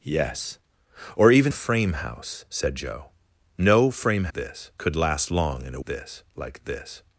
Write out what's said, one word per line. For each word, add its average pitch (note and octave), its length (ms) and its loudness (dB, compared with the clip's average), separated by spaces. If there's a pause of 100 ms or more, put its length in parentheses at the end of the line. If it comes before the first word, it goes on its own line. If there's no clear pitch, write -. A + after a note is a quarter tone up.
"Yes, D2 560 -4 (580)
or A2 160 8
even C3+ 220 6
a C#3+ 100 0
frame A2 420 0
house," - 500 -12
said - 260 -2
Joe. C2 340 -10 (480)
"No G#2+ 340 6
frame G2+ 400 -2
this - 440 -10
could - 200 -4
last D#2 360 0
long D2+ 340 -2
in B1+ 80 -10
a C2 100 -8
this - 400 -10 (140)
like C2 260 -12
this. - 400 -12 (160)